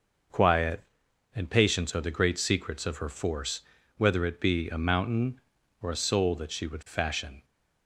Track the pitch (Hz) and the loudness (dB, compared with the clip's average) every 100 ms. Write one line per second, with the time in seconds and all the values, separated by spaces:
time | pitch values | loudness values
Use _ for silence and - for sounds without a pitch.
0 | _ _ _ - 95 82 82 82 _ _ | _ _ _ 4 6 6 2 -4 _ _
1 | _ _ _ 117 85 117 107 - 80 85 | _ _ _ -8 0 4 4 2 -2 -4
2 | 82 78 90 87 - 98 - - 87 80 | -4 0 0 0 0 0 -2 -8 -8 -6
3 | 76 - 90 76 73 - _ _ _ - | -10 -4 -4 -4 -6 -8 _ _ _ 2
4 | 107 92 85 82 95 87 80 80 85 90 | 2 4 -2 0 0 0 -2 -2 2 2
5 | 101 113 127 127 _ _ _ _ 87 85 | 2 0 -2 -6 _ _ _ _ -6 -4
6 | - 101 92 80 78 - 80 78 - - | 0 2 2 -2 -6 -8 -8 -10 -8 -4
7 | 80 76 76 69 _ _ _ _ | -4 -4 -8 -16 _ _ _ _